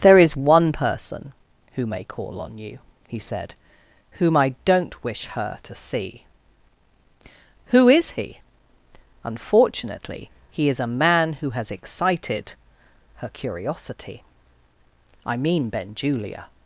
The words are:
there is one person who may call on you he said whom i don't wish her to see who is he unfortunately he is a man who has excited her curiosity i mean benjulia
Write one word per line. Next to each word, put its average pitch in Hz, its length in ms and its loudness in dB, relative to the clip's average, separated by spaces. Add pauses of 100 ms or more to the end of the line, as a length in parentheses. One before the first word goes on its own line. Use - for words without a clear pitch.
there 190 160 10
is 170 180 6
one 156 360 4
person 131 640 -4 (400)
who 127 120 -4
may 98 180 -6
call 98 380 -10
on 110 160 -12
you 110 220 -14 (260)
he 117 140 -10
said 92 360 -6 (580)
whom 165 220 2
i 135 200 4 (100)
don't 185 380 0
wish 117 220 -6
her 101 380 -6
to - 120 -16
see - 480 -8 (1400)
who 247 200 6
is 277 240 6
he - 280 -10 (840)
unfortunately - 1080 0 (180)
he 151 200 -2
is 131 100 0
a 123 80 -2
man 160 460 0
who 139 180 -6
has 117 200 -6
excited 139 800 -4 (640)
her - 140 -12
curiosity - 960 -8 (1000)
i 120 120 -4
mean 143 320 0
benjulia 104 760 -6 (200)